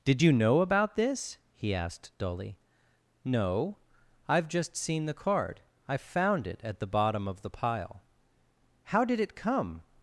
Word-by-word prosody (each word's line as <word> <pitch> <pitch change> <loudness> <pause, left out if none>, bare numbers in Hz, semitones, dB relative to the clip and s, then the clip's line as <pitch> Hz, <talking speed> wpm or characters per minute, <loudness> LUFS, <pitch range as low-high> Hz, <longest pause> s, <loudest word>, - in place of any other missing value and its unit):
"Did 135 +3 +4
you 165 -2 +9
know 120 +6 +6
about 200 +3 +4
this?" 250 +4 -1 0.2
he 105 -3 -2
asked 85 -1 -6
dully. 95 +2 -6 0.7
"No. 130 - 0 0.5
I've 165 0 +3
just 170 0 -2
seen 160 -2 -1
the 150 - -3
card. 200 0 -1 0.3
I 135 - 0
found 185 +5 +1
it - - -8
at 110 -2 -7
the 105 - -5
bottom 105 0 +1
of 95 +1 -7
the - - -8
pile." 115 -4 -4 0.8
"How 210 +6 +3
did 245 -2 +1
it 210 - -1
come?" 85 - -2
140 Hz, 160 wpm, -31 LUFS, -, 0.8 s, you